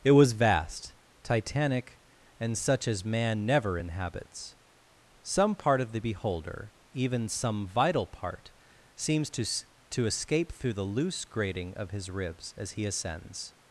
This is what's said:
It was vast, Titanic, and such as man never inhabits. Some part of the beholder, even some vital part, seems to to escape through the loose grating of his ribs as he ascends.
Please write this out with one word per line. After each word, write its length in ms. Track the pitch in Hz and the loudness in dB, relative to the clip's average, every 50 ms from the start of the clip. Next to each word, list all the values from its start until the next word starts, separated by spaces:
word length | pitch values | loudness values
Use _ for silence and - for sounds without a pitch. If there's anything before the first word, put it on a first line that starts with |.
| - | 8
It 80 | 135 | 10
was 220 | 143 143 143 123 113 | 10 10 10 8 6
vast, 600 | 107 117 110 95 78 80 - - - - - - - - - _ - | 4 4 6 6 4 2 -4 -10 -14 -14 -16 -18 -20 -20 -20 _ -18
Titanic, 760 | - - 120 113 107 - - 143 151 143 131 127 - - - - - - - _ - - _ - | -2 0 0 0 0 0 -2 0 2 2 0 0 -2 -6 -20 -20 -20 -20 -20 _ -20 -20 _ -6
and 160 | 113 117 113 | -4 -2 -2
such 320 | - - - 135 127 - 123 | -2 2 2 0 2 2 -2
as 160 | 110 92 92 | -2 -2 -2
man 400 | 110 110 113 117 113 110 107 104 | -2 0 0 0 0 0 0 2
never 340 | 110 139 147 113 101 90 | 2 2 2 2 0 -2
inhabits. 800 | 85 82 85 82 95 92 87 - - - - - - - - - - - _ _ _ _ _ _ _ _ _ - - - | -2 -4 -6 -6 -4 -6 -6 -6 -10 -14 -12 -16 -16 -16 -16 -18 -20 -20 _ _ _ _ _ _ _ _ _ -20 -18 -10
Some 320 | - - 180 196 214 208 | -2 2 2 2 2 2
part 240 | - - 151 135 131 | 0 2 4 4 4
of 100 | 131 113 | 2 -2
the 80 | 113 | -4
beholder, 760 | 113 104 117 101 90 - 110 90 80 80 - - - - 104 _ - - _ | -2 -2 -2 -4 -2 -2 -2 -2 -2 -4 -8 -10 -10 -12 -14 _ -20 -20 _
even 380 | - 135 127 127 127 120 113 104 | -4 -2 -2 0 0 0 -2 -2
some 360 | - - - 120 107 104 101 | -4 -2 -2 -2 -2 -2 -4
vital 380 | 92 92 120 135 170 175 131 95 | -2 2 2 2 4 2 0 -2
part, 460 | - - - - 87 - - - - - - - - - - - - _ | -2 -8 -8 -8 -8 -8 -10 -16 -20 -20 -20 -20 -20 -20 -20 -20 -20 _
seems 360 | - - - 156 156 151 - | -8 -2 0 0 0 0 -2
to 160 | - - 110 - - - - - _ _ _ _ | -4 -6 -4 -4 -4 -6 -8 -10 _ _ _ _
to 160 | - 131 120 | -2 0 0
escape 480 | 107 - - - - 151 160 170 - | 0 0 -4 -2 0 0 0 0 -2
through 220 | - - - 127 107 | -6 -6 -4 -4 -2
the 80 | 101 | -2
loose 420 | 95 98 101 123 160 185 180 - - | -4 -2 -2 -2 -2 -2 -4 -6 -10
grating 480 | - - 113 104 95 90 92 87 90 - | -8 -4 -2 -2 -2 -2 -4 -6 -8 -8
of 160 | - 104 82 | -8 -8 -6
his 180 | 98 101 90 95 | -6 -8 -8 -6
ribs 420 | 90 98 92 85 82 - - - - - | -6 -4 -4 -4 -6 -10 -14 -16 -12 -10
as 140 | 110 - | -10 -10
he 120 | - 110 107 | -6 -4 -4
ascends. 720 | 104 92 - - 90 80 87 90 - - - - - - _ _ _ | -2 -4 -4 -6 -6 -8 -8 -12 -12 -12 -12 -12 -12 -16 _ _ _